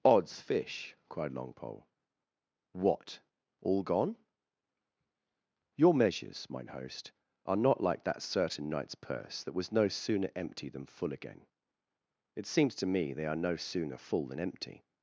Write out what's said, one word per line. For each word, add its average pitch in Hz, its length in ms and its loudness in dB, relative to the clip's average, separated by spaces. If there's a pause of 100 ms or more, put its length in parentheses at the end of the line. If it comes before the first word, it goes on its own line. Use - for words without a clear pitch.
"Odds 104 380 6
fish!" - 540 -4 (140)
cried 76 220 -6
Longpole; 62 520 -10 (880)
"what! - 480 2 (420)
all 95 220 2
gone? 107 340 2 (1600)
Your 165 180 8
measures, 98 560 0
mine 64 200 -8
host, 65 420 -12 (340)
are 92 100 2
not 120 280 4
like 90 200 0
that - 200 -2
certain 82 440 -2
knight's 76 280 -4
purse - 480 -10
that - 100 -8
was 90 180 -4
no 107 160 4
sooner 98 480 -2
empty 80 340 -6
than 69 180 -12
full 80 260 -6
again. 52 320 -14 (920)
It 107 100 -8
seems 147 300 2
to 95 100 -2
me 90 260 0
they 76 140 -4
are 78 80 -2
no 85 220 0
sooner 80 400 -4
full 80 300 -2
than 65 120 -8
empty." - 460 -8 (180)